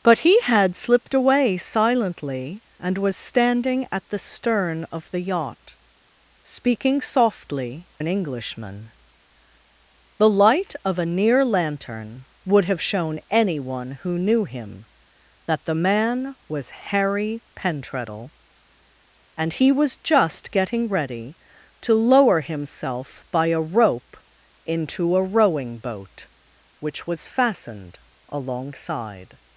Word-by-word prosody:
But 230 -1 +8
he 385 +8 +7
had 200 - +3
slipped 245 +5 +1
away 265 -5 +4
silently, 185 - -1 0.2
and 185 +1 -2
was 195 -1 0
standing 245 +2 +1
at 195 - -5
the 205 - -3
stern 185 -8 -2
of 165 -1 -11
the 180 - -3
yacht, 180 -1 -6 0.7
speaking 265 +3 0
softly 165 - -1
an 155 - -5
Englishman. 115 - -6 1.3
The 215 +1 +7
light 215 - +4
of 190 -2 -1
a 175 - 0
near 215 +10 +3
lantern 130 - -3 0.2
would 200 +1 +5
have 190 0 -1
shown 160 -5 0
anyone 135 - -1
who 175 -1 -2
knew 215 +4 +2
him 110 - -12 0.6
that 160 -2 -1
the 160 - -1
man 225 +10 0
was 145 -5 -6
Harry 205 +3 -2
Pentreddle, 130 - -6 1.0
and 160 +1 -2
he 260 +10 +4
was 285 -1 +1
just 275 - +2
getting 230 +5 0
ready 135 - -4 0.4
to 230 - +3
lower 240 -3 +6
himself 145 -4 -7
by 165 -2 +2
a 165 -1 +1
rope 165 - +1 0.5
into 165 +2 0
a 190 - +3
rowing 185 - +1
boat, 110 -5 -11 0.5
which 150 -1 -6
was 170 -1 -5
fastened 120 - -3 0.3
alongside. 125 -7 -7
180 Hz, 120 wpm, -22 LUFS, 140-225 Hz, 1.3 s, But